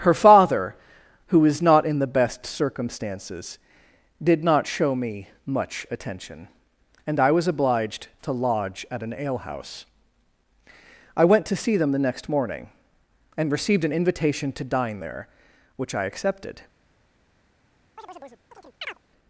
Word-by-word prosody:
Her 170 -3 +5
father, 210 -2 +7 0.5
who 170 -4 +5
was 150 0 +3
not 160 -2 +6
in 150 -2 -1
the 135 - 0
best 125 -1 -1
circumstances, 120 -9 -7 0.6
did 165 -1 +3
not 160 -4 +3
show 145 -6 -1
me 110 -6 -7 0.2
much - - -5
attention, - - -11 0.6
and 150 -2 -2
I 130 +2 +5
was 175 +2 +2
obliged 125 -9 -1
to 140 - -5
lodge 110 -7 -3
at 125 -2 -8
an 115 +1 -8
alehouse. 135 -3 -8 1.3
I 165 - +7
went 210 +4 +5
to 195 - -2
see 220 +3 -1
them 155 -6 +1
the 135 - -1
next 135 +2 -3
morning, 140 -5 -3 0.7
and 155 -2 -2
received 175 +5 +1
an 160 - 0
invitation 155 -5 -1
to 150 - -8
dine 125 -6 -3
there, - - -11 0.5
which - - -6
I 100 -2 -2
accepted. 195 - -6
145 Hz, 130 wpm, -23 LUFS, 125-165 Hz, 1.3 s, father